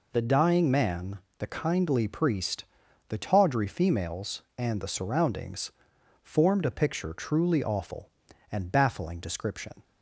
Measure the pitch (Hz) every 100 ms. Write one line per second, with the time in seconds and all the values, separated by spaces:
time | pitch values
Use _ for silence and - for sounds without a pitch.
0 | _ 120 117 135 170 175 160 135 107 87
1 | 90 101 _ _ 104 - 160 180 175 127
2 | 107 - 151 101 - - - _ _ _
3 | _ 107 - 196 185 123 104 - 185 120
4 | 85 87 104 - _ - 120 107 95 -
5 | 95 139 160 90 90 92 - _ _ _
6 | _ _ _ - 170 202 135 - 147 -
7 | 82 80 - 151 175 165 107 104 - -
8 | - _ _ - _ 104 90 135 135 -
9 | 80 85 92 - 110 - - - _ _